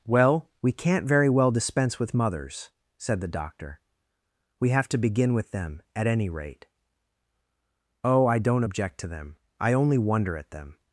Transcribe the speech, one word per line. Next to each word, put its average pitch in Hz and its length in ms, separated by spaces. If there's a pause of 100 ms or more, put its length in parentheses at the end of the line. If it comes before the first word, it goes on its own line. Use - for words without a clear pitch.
"Well, 127 440 (120)
we 127 100
can't 175 360
very 143 220
well 127 220
dispense 117 480
with 117 140
mothers," 90 580 (260)
said 104 240
the 92 60
doctor. 76 520 (800)
"We 127 100
have 131 200
to 139 80
begin 120 360
with 110 180
them, 82 300 (140)
at 113 120
any 113 200
rate." 76 400 (1400)
"Oh, 131 240
I 117 120
don't 120 240
object 101 400
to 95 60
them. 76 300 (240)
I 117 120
only 139 240
wonder 107 400
at 76 140
them." 73 280 (140)